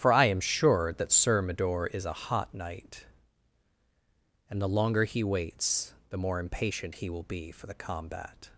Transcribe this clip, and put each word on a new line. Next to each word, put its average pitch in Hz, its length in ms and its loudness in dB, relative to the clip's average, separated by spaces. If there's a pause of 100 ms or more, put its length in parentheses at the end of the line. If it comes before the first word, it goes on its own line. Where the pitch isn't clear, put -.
For 131 100 6
I 127 140 8
am 98 140 2
sure 90 540 2
that - 180 -2
Sir 107 320 6
Mador 90 420 -2
is 98 220 -6
a 80 40 -4
hot - 440 -4
Knight, 87 500 -12 (1400)
and 104 100 -4
the 98 80 0
longer 107 360 2
he 110 200 -2
waits - 680 -2 (160)
the 95 80 -8
more 92 220 -2
impatient 90 560 -4
he 98 160 -8
will 85 160 -8
be 82 260 -10
for - 160 -16
the 98 80 -12
combat." 85 720 -10 (100)